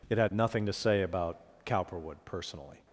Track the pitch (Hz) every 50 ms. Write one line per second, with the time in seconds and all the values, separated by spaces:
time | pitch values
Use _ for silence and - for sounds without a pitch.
0 | - - 113 110 110 101 95 107 113 113 - 110 104 101 95 - - 113 104 101
1 | 95 87 90 92 87 85 85 - - - - - _ - 123 98 90 - - 85
2 | 80 80 73 - _ - - 90 - - - 80 71 - - - _ _